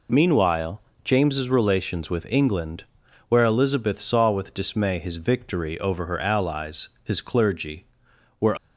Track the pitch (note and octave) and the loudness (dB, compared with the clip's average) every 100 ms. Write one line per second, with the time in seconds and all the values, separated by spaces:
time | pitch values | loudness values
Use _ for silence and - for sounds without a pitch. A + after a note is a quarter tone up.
0 | - B2+ F3 C3+ F#2 E2 D#2+ G2 _ _ | 2 2 4 4 4 2 -4 -8 _ _
1 | - C3 D3 C3+ B2+ B2+ G#2 F#2+ - F2 | 0 4 4 0 0 2 4 2 0 -6
2 | - F2 - C3+ C#3 F#2+ D#2+ E2 - _ | -4 -6 0 0 2 0 -4 -10 -14 _
3 | _ _ _ A#2+ A#2 A2 C3+ C3+ G#2+ G2 | _ _ _ 4 4 4 2 2 -2 -2
4 | - A#2 A2+ G2 F#2+ - F#2+ G#2+ G2+ F2+ | 0 2 4 2 -4 -6 -4 0 0 0
5 | F2 E2 E2+ B2+ - F2+ D#2 D#2+ G2 F2+ | -4 -4 -2 -2 -2 -6 -4 -4 -4 -4
6 | E2+ F2 F#2+ G#2+ F2+ D2+ D#2 D#2 - _ | -4 -4 0 0 -2 -4 -6 -8 -8 _
7 | - G2 - B2 G#2+ E2+ D2+ D#2+ _ _ | -6 -6 -2 0 0 0 -8 -12 _ _
8 | _ _ _ _ G#2+ G2 _ | _ _ _ _ -2 -2 _